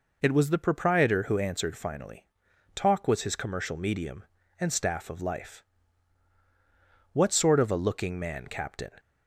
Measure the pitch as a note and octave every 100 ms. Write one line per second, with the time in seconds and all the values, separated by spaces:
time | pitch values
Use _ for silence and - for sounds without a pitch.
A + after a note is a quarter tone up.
0 | _ _ C#3 C#3 D3 E3+ - D#3+ F3 F3+
1 | C3 G2 G2+ G#2 G2 F2+ E2 - F2 D2
2 | A1 A1 _ _ _ _ _ - G3 G3
3 | - A2+ - - A2 F#2 - D#2+ G2 G2+
4 | D#2 C2 - _ _ _ F3 - F#2 E2
5 | - F2 F2+ E2+ - - _ _ _ _
6 | _ _ _ _ _ _ _ _ _ _
7 | _ C3+ G3 - E3 D3 A2+ F2+ F#2+ -
8 | F#2 F2+ E2+ C#2+ B1 - C#2+ - - -
9 | _ _